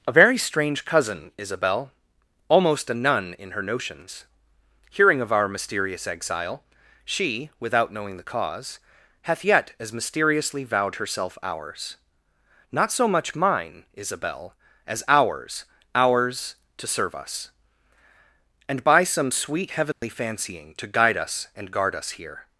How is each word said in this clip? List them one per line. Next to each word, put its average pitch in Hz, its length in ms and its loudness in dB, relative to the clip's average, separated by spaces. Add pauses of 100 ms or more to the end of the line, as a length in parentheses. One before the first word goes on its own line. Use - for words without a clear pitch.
"A 135 40 0
very 202 260 8
strange 147 460 -2
cousin, 104 540 0
Isabel; 98 540 -2 (580)
almost 165 400 4
a 127 60 -4
nun 117 400 0
in 95 160 -16
her 101 100 -6
notions. 95 640 -8 (640)
Hearing 185 320 4
of 110 100 -2
our 104 160 4
mysterious 98 600 -6
exile, 87 560 -8 (420)
she, 147 540 -4
without 117 340 0
knowing 101 240 -10
the - 140 -14
cause, 101 480 -6 (440)
hath 170 220 -4
yet 190 340 2
as 110 140 -10
mysteriously 147 720 -2
vowed 101 320 0
herself 98 480 -6
ours 78 540 -10 (760)
not 180 200 2
so 247 160 2
much 175 280 0
mine, 143 480 -2 (120)
Isabel, 87 580 -8 (320)
as 110 240 -6
ours, 104 560 2 (300)
ours 123 600 2 (220)
to - 100 -10
serve 92 280 -2
us; - 360 -12 (1160)
and 131 160 -6
by 156 180 8
some 143 300 0
sweet 160 380 -4
heavenly 147 400 -4
fancying, 98 680 -8
to - 100 -10
guide 113 320 4
us - 380 -6
and 101 180 -12
guard 98 240 0
us - 140 -8
here." - 380 -14 (120)